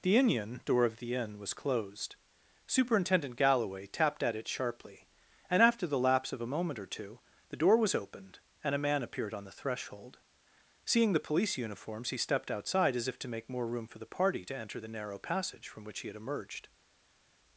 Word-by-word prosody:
The 185 +2 +5
inion 125 - +3
door 125 - +4
of 115 -2 +2
the 120 0 -5
inn 115 -4 -3
was 100 -1 -3
closed. 110 -7 -3 0.5
Superintendent 185 - +3
Galloway 120 -8 +3
tapped 150 +8 +1
at 115 - +1
it 110 - -8
sharply, 120 -2 -5 0.4
and 180 +5 +6
after 235 -4 +7
the 145 -4 0
lapse 130 +1 +3
of - - -5
a 120 - -3
moment 150 +1 -2
or 100 - -7
two 105 +5 -9 0.3
the - - -8
door 185 +8 +7
was 220 -3 +3
opened, 95 -1 -6 0.2
and 140 -1 +1
a 145 - -3
man 145 -1 +2
appeared 110 -2 -5
on 100 -1 -7
the 95 - -14
threshold. - - -6 0.7
Seeing 230 -4 +4
the 155 - +4
police 175 +2 +1
uniforms 110 0 -5
he - - -4
stepped - - 0
outside 135 - +2
as 120 0 -1
if 130 - -4
to 130 - -7
make 115 0 -7
more 125 -2 -2
room 115 -1 -4
for 110 - -16
the 110 - -11
party 185 - 0
to 135 - -6
enter 110 -4 -7
the 110 - -10
narrow 105 -2 -7
passage 190 - -4
from 110 - -13
which 105 -1 -8
he - - -7
had - - -10
emerged. - - -7
125 Hz, 205 wpm, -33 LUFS, 110-155 Hz, 0.7 s, after